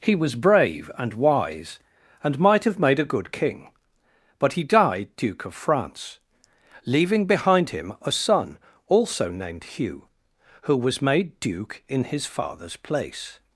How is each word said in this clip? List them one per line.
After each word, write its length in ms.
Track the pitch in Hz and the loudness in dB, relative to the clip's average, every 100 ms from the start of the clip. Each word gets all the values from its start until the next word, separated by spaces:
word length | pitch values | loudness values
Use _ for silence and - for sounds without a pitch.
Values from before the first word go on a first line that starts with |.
He 140 | - | 0
was 180 | 196 156 | 0 0
brave 560 | 120 175 208 120 76 - - | 2 4 6 4 0 -12 -8
and 160 | 120 | -6
wise, 640 | 107 147 143 80 80 82 - _ _ _ _ | 0 2 2 0 -6 -14 -18 _ _ _ _
and 160 | 151 139 | -4 2
might 240 | 196 208 | 4 4
have 160 | 220 185 | 0 2
made 200 | 143 139 | 2 2
a 60 | |
good 260 | 147 117 92 | 0 -4 -4
king, 380 | - 147 69 - _ _ _ _ _ _ _ | -4 -4 -4 -18 _ _ _ _ _ _ _
but 140 | 139 | -2
he 100 | 170 | 0
died 460 | 147 220 170 92 104 | 2 4 4 0 -6
Duke 300 | - 113 90 | -4 -4 -4
of 80 | 95 | -12
France, 640 | - - 143 78 - - - _ _ _ _ _ - - | -6 0 0 0 -12 -18 -18 _ _ _ _ _ -12 -2
leaving 400 | 139 180 214 196 | 0 2 0 2
behind 420 | 196 190 185 175 | 2 4 4 2
him 240 | 80 87 - | -4 -8 -8
a 100 | - | -4
son, 460 | - - 190 95 76 _ _ _ | -2 2 2 0 -12 _ _ _
also 420 | 202 233 - 90 | 2 2 -2 -4
named 340 | 90 90 82 | -4 -8 -10
Hugh, 440 | - - 110 69 _ _ _ _ _ - | -14 -6 -6 -6 _ _ _ _ _ -10
who 120 | - | -2
was 280 | 135 123 - | 0 0 0
made 360 | 135 151 180 _ | 2 2 0 _
duke 440 | 117 87 110 - _ | -6 -6 -8 -14 _
in 180 | 135 | -4
his 200 | 123 147 | -2 -4
father's 520 | - - 76 85 90 - | -6 -6 -8 -10 -16 -16
place. 640 | - 147 82 - - - _ | -6 -6 -6 -12 -16 -18 _